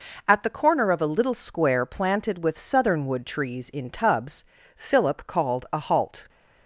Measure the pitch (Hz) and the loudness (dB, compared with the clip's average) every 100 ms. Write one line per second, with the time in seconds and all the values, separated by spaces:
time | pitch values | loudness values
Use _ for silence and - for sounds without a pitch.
0 | - - - 208 220 - 302 320 208 165 | -18 -6 2 2 2 2 2 4 2 2
1 | 156 156 254 - - - 151 127 127 - | 2 0 0 -2 -6 0 2 4 0 -2
2 | 190 202 214 180 165 156 - 262 240 160 | 0 0 -2 -2 -2 -2 0 2 2 0
3 | 135 127 120 - 135 123 123 147 123 - | 0 -4 -4 -6 -4 -6 -8 -8 -8 0
4 | 226 123 127 - - _ - _ - 269 | 2 2 -2 -6 -8 _ -20 _ 0 2
5 | 151 - - 175 139 127 - 151 - 160 | 2 -2 -4 -4 -2 -4 -4 -8 0 0
6 | 107 - - _ _ _ | 0 -8 -20 _ _ _